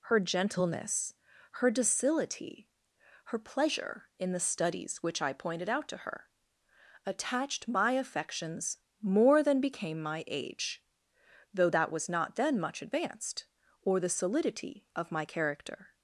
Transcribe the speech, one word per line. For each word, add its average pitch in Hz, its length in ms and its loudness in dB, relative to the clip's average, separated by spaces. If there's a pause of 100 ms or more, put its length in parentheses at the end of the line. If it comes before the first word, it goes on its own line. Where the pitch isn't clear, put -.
Her 226 180 4
gentleness, 180 920 0 (400)
her 247 180 2
docility, - 960 0 (560)
her 226 140 -4
pleasure - 680 -2 (100)
in 185 140 -2
the 180 60 -2
studies - 580 -2
which 165 240 -2
I 139 120 0
pointed 165 360 -6
out 269 200 -2
to - 80 -10
her, - 320 -10 (760)
attached 247 640 -4
my 233 260 4
affections 170 840 -4 (240)
more 220 400 8
than 285 200 4
became 170 400 -4
my 156 260 -4
age - 560 -6 (680)
though 180 160 6
that 160 220 4
was 156 180 -4
not 170 260 0
then 269 240 2
much 156 220 -4
advanced - 680 -6 (340)
or 190 180 2
the 175 100 0
solidity 220 840 -2
of 170 160 -4
my 156 140 -2
character. - 680 -4 (140)